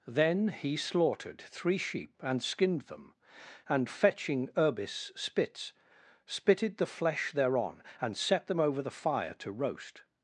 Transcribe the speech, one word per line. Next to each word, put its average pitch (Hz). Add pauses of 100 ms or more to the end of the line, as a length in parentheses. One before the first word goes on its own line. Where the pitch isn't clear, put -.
Then 160
he 151
slaughtered -
three -
sheep -
and 131
skinned 185
them - (560)
and 135
fetching 139
urbis 123
spits, - (520)
spitted -
the 175
flesh -
thereon 127 (180)
and 113
set -
them 175
over 143
the 135
fire 107
to 101
roast. 113 (200)